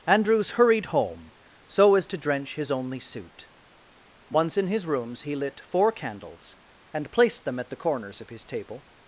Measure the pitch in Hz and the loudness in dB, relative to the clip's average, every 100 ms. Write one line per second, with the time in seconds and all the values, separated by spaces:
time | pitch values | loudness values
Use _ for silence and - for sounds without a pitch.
0 | - 208 208 226 202 - 240 226 - 160 | 4 2 4 2 2 4 4 4 2 0
1 | 101 82 82 - - - - - 202 196 | 0 -6 -16 -20 -20 -20 -4 4 6 6
2 | 180 175 147 139 139 - 143 131 127 131 | 2 -4 -2 -2 -4 -6 -4 -2 -4 -6
3 | - 117 85 - - - - - - - | -6 -6 -12 -18 -20 -20 -20 -20 -20 -20
4 | - - - 151 165 202 185 214 170 139 | -20 -20 -2 0 2 0 0 -2 0 -2
5 | 117 120 143 143 139 - - 180 214 220 | -2 -8 -6 -4 -6 -8 -4 2 2 2
6 | 131 104 85 85 - - _ _ - 156 | -10 -10 -14 -12 -12 -12 _ _ -10 -8
7 | 147 - 240 - - 123 123 127 170 135 | -2 4 4 2 -4 -6 -8 -4 -2 -2
8 | 101 - 107 113 - 120 98 120 - _ | -6 -12 -12 -10 -6 -8 -8 -14 -16 _